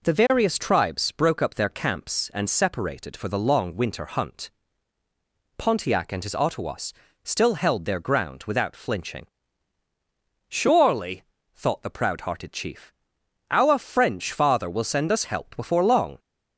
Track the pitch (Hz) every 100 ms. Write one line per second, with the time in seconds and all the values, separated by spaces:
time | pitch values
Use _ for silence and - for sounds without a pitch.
0 | - 156 247 254 202 - - 180 95 76
1 | - - 160 156 123 - 104 - 143 90
2 | - - - 101 101 - 185 - 90 67
3 | - - 95 98 113 143 90 85 120 -
4 | 76 - 87 - - _ _ _ _ _
5 | _ _ _ _ _ - - 226 147 95
6 | 82 92 98 - 151 - 80 65 - -
7 | _ _ - - 240 180 175 113 85 92
8 | 104 135 82 67 - 107 101 - - 104
9 | 78 - - _ _ _ _ _ _ _
10 | _ _ _ _ _ - 247 339 269 127
11 | 90 92 _ _ _ _ - - 101 -
12 | 110 87 - 85 90 - - - - _
13 | _ _ _ _ _ 170 285 285 - -
14 | 226 92 - - 147 123 87 95 113 143
15 | 156 220 - 92 - - - 170 196 240
16 | 85 65 _ _ _